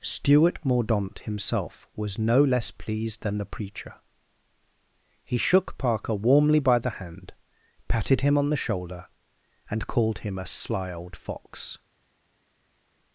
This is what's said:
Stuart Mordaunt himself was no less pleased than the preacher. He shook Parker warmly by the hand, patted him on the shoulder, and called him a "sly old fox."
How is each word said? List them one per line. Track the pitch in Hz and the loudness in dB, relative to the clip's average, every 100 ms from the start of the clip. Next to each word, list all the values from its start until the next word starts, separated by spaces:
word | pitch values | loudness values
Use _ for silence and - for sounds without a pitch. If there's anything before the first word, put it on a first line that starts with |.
Stuart | - - 139 147 170 - | -4 0 4 6 4 0
Mordaunt | 135 123 113 107 95 - | 0 0 2 0 0 -8
himself | - 104 - 110 87 - - | -6 -4 0 -2 -4 -12 -14
was | - 104 98 | -6 -6 -2
no | 110 123 | 2 4
less | 143 127 - | 4 2 -2
pleased | - - 110 110 - | -6 -6 -4 -4 -4
than | 104 104 | -4 -4
the | |
preacher. | 98 - 101 - - - _ _ _ _ _ _ _ _ _ _ _ _ | -6 -8 -8 -8 -14 -18 _ _ _ _ _ _ _ _ _ _ _ _
He | _ 123 | _ -2
shook | - 190 - - | 2 2 2 -2
Parker | 127 110 - | 0 0 -2
warmly | 104 110 143 151 151 | 0 4 4 6 4
by | 135 123 | 4 2
the | 120 - | 0 -6
hand, | 87 85 92 - _ _ _ _ _ | -12 -12 -14 -18 _ _ _ _ _
patted | 117 - 131 | 2 4 4
him | 139 | 4
on | 143 143 | 2 0
the | 147 | -2
shoulder, | - 95 87 90 - _ _ _ _ _ - | -2 -4 -4 -12 -14 _ _ _ _ _ -6
and | 110 | -6
called | - - 110 107 | -2 0 0 -2
him | 107 95 | -6 -6
a | 92 | -4
"sly | - - 104 92 | -4 -2 -4 -4
old | 87 87 | -8 -10
fox." | - - - _ - - - _ _ _ _ _ _ _ _ _ _ _ _ _ | -10 -8 -10 _ -10 -10 -12 _ _ _ _ _ _ _ _ _ _ _ _ _